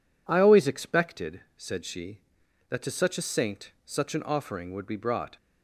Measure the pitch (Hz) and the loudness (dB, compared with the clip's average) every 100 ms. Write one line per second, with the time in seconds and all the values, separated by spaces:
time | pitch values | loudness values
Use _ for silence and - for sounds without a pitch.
0 | _ _ - 170 202 208 135 - - 165 | _ _ 0 6 8 8 6 -6 0 0
1 | 170 - 80 85 _ _ - 92 - 90 | 0 -6 -10 -10 _ _ -8 -8 -6 -10
2 | 87 110 _ _ _ _ _ 127 - - | -10 -14 _ _ _ _ _ -6 -6 -2
3 | 180 - - - 113 101 - _ - - | -2 -2 -4 -2 -2 -6 -18 _ -8 -6
4 | 143 - - 147 - 95 87 95 95 107 | -4 -6 -2 -4 -4 -10 -8 -10 -8 -6
5 | 117 110 73 - _ _ | -2 -4 -6 -14 _ _